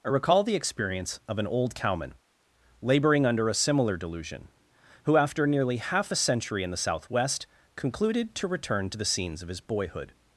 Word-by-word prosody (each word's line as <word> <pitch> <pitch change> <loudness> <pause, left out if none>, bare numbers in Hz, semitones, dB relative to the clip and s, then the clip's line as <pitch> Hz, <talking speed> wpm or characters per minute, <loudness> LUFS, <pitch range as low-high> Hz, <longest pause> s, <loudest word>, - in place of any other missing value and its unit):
I - - -4
recall 165 +8 +5
the 215 -1 0
experience 95 - -3
of 110 -1 -5
an 110 - -1
old 125 +2 -1
cowman, - - -3 0.7
laboring 145 +2 +5
under 115 -2 +2
a 110 - +1
similar 120 - +3
delusion, 85 -2 -10 0.6
who, 150 - +4
after 150 0 +4
nearly 135 -4 +2
half 185 - -1
a 195 - -2
century 110 - +1
in 90 - -5
the 90 - -6
Southwest, 130 +3 -1 0.3
concluded 220 - -1
to 195 - -2
return 105 - -2
to 110 - -8
the 105 -1 -5
scenes 90 -5 -1
of 85 - -13
his 90 0 -8
boyhood. 100 - -6
125 Hz, 180 wpm, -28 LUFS, 100-150 Hz, 0.7 s, recall